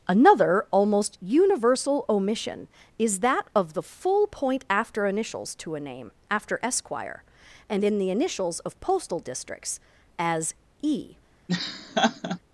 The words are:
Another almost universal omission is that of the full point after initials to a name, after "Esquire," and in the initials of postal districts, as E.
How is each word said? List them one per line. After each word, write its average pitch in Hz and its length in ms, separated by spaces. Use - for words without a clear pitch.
Another 208 640
almost 208 500
universal 269 880
omission 202 580
is 214 220
that 262 240
of 170 180
the 170 100
full 403 440
point 254 440
after 208 360
initials 196 500
to 165 180
a 147 60
name, 127 320
after 202 320
"Esquire," - 640
and 208 160
in 208 140
the 190 140
initials 190 480
of - 200
postal 359 380
districts, - 640
as 165 340
E. 285 340